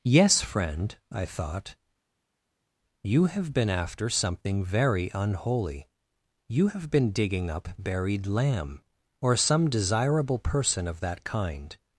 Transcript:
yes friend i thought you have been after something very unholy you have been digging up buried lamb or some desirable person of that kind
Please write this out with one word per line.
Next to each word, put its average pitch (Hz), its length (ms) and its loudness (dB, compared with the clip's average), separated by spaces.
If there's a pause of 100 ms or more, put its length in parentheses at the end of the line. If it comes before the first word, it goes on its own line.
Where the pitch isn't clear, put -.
yes 160 380 6
friend 87 540 -2 (160)
i 98 140 -4
thought 85 500 -8 (1300)
you 135 220 4
have 165 280 -4
been 113 160 2
after 92 400 -2
something 98 540 -2
very 98 500 0
unholy 98 760 -2 (600)
you 156 200 2
have 175 220 -6
been 127 220 2
digging 92 380 0
up 80 180 -6 (100)
buried 95 480 -2
lamb 101 560 -2 (380)
or 123 160 2
some 156 320 2
desirable 127 720 2
person 110 500 0
of 82 140 -6
that 87 240 -6
kind 78 500 -4 (240)